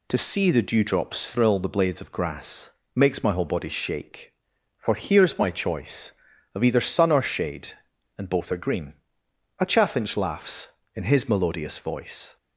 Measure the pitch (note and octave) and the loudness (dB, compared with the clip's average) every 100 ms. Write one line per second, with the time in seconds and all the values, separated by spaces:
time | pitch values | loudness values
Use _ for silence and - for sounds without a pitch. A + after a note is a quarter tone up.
0 | _ C3 - G3+ G3 B2 G2+ A2+ G#2+ F#2 | _ 2 4 4 4 4 2 0 2 0
1 | - - - - A2+ G2 F2+ G2+ F#2+ E2+ | -2 -6 -4 2 2 2 0 0 0 -2
2 | - - E2+ D2 - - - _ _ - | -8 -6 -4 -4 -2 -2 -6 _ _ 2
3 | C#3 - G#2+ F2+ E2 F2 - - - D#2 | 2 2 0 0 -2 -4 -4 -6 -4 -6
4 | - - - _ _ _ _ _ - G#2 | -8 -20 -20 _ _ _ _ _ -2 -2
5 | - G3+ F3+ - G2 E2+ F#2+ D#2 - - | 4 4 4 2 -2 -2 -4 -4 -2 -4
6 | - _ _ _ _ G2+ B2 A#2+ - - | -4 _ _ _ _ 0 2 4 4 4
7 | E3 D3 - - D#2+ C#2+ - - _ _ | 4 4 0 -4 -4 -4 -10 -10 _ _
8 | _ - F#2+ F#2 - F2+ C#3 A2 C#2+ - | _ -12 -4 -2 -2 -6 -2 -4 -6 -16
9 | _ _ _ _ _ - F#3 A#3 G3+ C3 | _ _ _ _ _ -6 2 2 2 0
10 | G#2+ - F#2 D#2 - - - _ _ - | -2 -2 -2 -4 -4 -4 -4 _ _ -8
11 | F#2 C#3 - G2+ F2+ D#2+ D2 - - D2+ | 0 0 2 2 2 -2 -6 -6 -6 -8
12 | - - - - _ | -4 -4 -4 -10 _